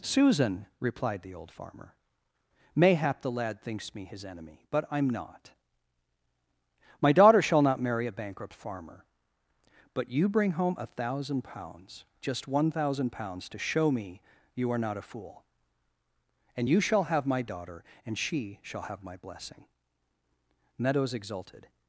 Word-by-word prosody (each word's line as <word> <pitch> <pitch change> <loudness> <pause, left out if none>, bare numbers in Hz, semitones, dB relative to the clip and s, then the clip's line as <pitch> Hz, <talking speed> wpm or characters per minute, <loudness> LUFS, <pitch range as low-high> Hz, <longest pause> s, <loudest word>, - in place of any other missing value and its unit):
"Susan!" 135 - +3
replied 120 -4 -3
the 95 0 -15
old 85 - -16
farmer, - - -17 0.8
"mayhap 155 -4 +4
the 135 - -3
lad 115 -4 -5
thinks 110 -4 -8
me 105 - -11
his 100 +1 -14
enemy, 80 -5 -16
but 150 +1 0
I'm 145 -2 0
not. 120 -4 -7 1.5
My 145 - +6
daughter 210 +6 +10
shall 160 -4 +4
not 135 -2 +3
marry 120 -1 -1
a - - -6
bankrupt 100 -2 -11
farmer, - - -13 0.9
but - - -4
you 145 +10 +2
bring 210 -1 +2
home 180 +2 0
a - - -7
thousand 130 +2 -4
pounds - - -15
just 130 -1 -5
one 145 +4 +2
thousand 140 -5 -2
pounds 95 -5 -9
to - - -14
show 155 -1 +1
me 100 -7 -5 0.3
you 125 -1 -1
are 120 - -1
not 110 -3 -3
a 100 - -10
fool, - - -15 1.1
and 120 -1 -1
you 165 +10 +5
shall 205 0 +3
have 155 -3 -1
my 130 -2 0
daughter 90 -6 -12 0.2
and 110 -3 -6
she 110 - -4
shall - - -10
have 100 -2 -10
my 90 0 -13
blessing." - - -14 1.1
Meadows 135 +1 0
exulted. 100 -5 -10
125 Hz, 155 wpm, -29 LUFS, 105-145 Hz, 1.5 s, daughter